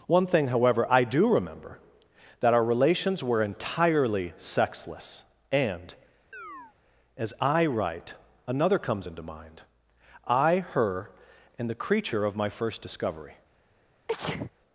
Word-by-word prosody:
One 180 Hz, +3 st, +4 dB
thing, 170 Hz, -6 st, +3 dB
however, 120 Hz, -1 st, +3 dB
I 125 Hz, 0 st, +7 dB
do 160 Hz, -, +3 dB
remember, 80 Hz, -3 st, -2 dB, 0.6 s
that 120 Hz, -1 st, +4 dB
our 120 Hz, -1 st, +5 dB
relations 165 Hz, -, +2 dB
were 120 Hz, -3 st, +1 dB
entirely 110 Hz, -, 0 dB
sexless; -, -, -4 dB, 0.3 s
and, 105 Hz, -11 st, -1 dB, 1.2 s
as 115 Hz, -5 st, -5 dB
I 165 Hz, +5 st, +3 dB
write, 105 Hz, -, -4 dB, 0.3 s
another 165 Hz, +10 st, +2 dB
comes 100 Hz, -8 st, -4 dB
into 85 Hz, -1 st, -12 dB
mind. 80 Hz, 0 st, -16 dB, 0.6 s
I 155 Hz, +9 st, +4 dB
her 95 Hz, -3 st, -1 dB, 0.5 s
and 120 Hz, -1 st, -5 dB
the -, -, -4 dB
creature 125 Hz, -, -1 dB
of 105 Hz, 0 st, -3 dB
my 105 Hz, -1 st, -1 dB
first 115 Hz, 0 st, -5 dB
discovery. -, -, -8 dB
120 Hz, 120 wpm, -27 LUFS, 100-150 Hz, 1.2 s, I